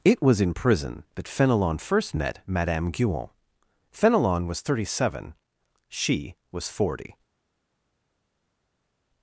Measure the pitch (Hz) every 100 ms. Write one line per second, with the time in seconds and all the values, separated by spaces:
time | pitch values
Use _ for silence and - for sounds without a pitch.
0 | 185 247 135 104 90 - 127 92 69 60
1 | - - - - 135 113 90 78 - 202
2 | - 82 69 - - 90 85 82 85 82
3 | 117 73 57 _ _ _ _ _ _ -
4 | 214 233 107 87 87 87 - 127 101 -
5 | 131 62 50 - _ _ _ _ _ -
6 | - 85 69 - _ 90 - - 95 64
7 | 53 - _ _ _ _ _ _ _ _
8 | _ _ _ _ _ _ _ _ _ _
9 | _ _